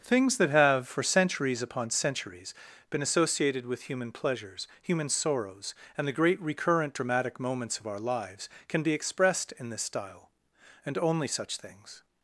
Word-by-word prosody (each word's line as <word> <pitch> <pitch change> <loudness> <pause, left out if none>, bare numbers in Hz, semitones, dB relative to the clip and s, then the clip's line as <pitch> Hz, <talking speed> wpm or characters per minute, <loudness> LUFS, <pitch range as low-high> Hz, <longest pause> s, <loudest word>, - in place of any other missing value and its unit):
Things 255 0 +4
that 180 -5 +4
have, 140 -3 +6
for - - -4
centuries 145 -10 +3
upon 120 -1 -5
centuries, 105 - -2 0.3
been 155 -2 -2
associated 140 -4 +2
with 125 0 -5
human 125 -5 -7
pleasures, 105 -7 -5
human 160 -5 -2
sorrows, 110 -9 -1 0.2
and 150 -1 -3
the 140 - -1
great 170 +4 +3
recurrent 155 -1 +1
dramatic 125 -1 -1
moments 125 -3 -3
of 110 - -13
our 100 -1 -6
lives, 110 -4 -5 0.2
can 170 - 0
be 160 0 +1
expressed 185 +4 +2
in 120 -3 -11
this 110 - -4
style; - - -7 0.5
and 140 - -4
only 160 -4 +1
such - - -3
things. - - -18
135 Hz, 160 wpm, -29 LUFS, 120-160 Hz, 0.5 s, have